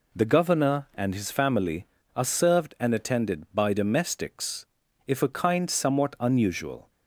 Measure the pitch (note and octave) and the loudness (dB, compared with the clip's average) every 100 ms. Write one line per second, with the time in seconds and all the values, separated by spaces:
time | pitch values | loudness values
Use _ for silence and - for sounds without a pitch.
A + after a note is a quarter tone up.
0 | _ - A2 D3 E3+ E3 C#3+ C#3+ C#3 - | _ -2 4 4 4 2 2 0 -6 -4
1 | G2 G2 G2+ - C#3 A#2 F2+ D#2+ - _ | -4 -4 -4 0 0 0 0 -4 -10 _
2 | _ - B2+ - F3 F3 D#3 - A#2+ A2+ | _ -6 -4 2 4 2 0 -4 0 0
3 | - B2 G#2+ E2 D#2 G#2 G#2 G2+ G2+ C3 | 0 -2 0 -4 -4 0 0 2 0 0
4 | F3 - D2+ - - - - _ _ _ | -2 -6 -8 -8 -10 -10 -16 _ _ _
5 | - C3 C#3+ - F3+ F3+ F3 - C#3 C#3 | -6 -2 -2 0 0 0 -2 -2 0 0
6 | C#3+ - A#2+ C3 G#2 E2+ D#2+ B1+ - _ | -2 -2 0 4 2 0 -10 -12 -16 _